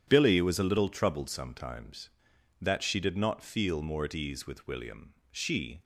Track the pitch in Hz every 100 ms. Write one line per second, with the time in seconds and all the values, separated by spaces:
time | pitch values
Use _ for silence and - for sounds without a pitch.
0 | _ 139 135 90 90 90 95 101 98 -
1 | 101 73 67 - 64 60 65 58 55 -
2 | - _ _ _ _ _ 90 98 - 101
3 | 95 92 107 - - 113 98 78 78 78
4 | 73 82 73 67 - 67 - 64 60 52
5 | - _ _ - - 135 62 -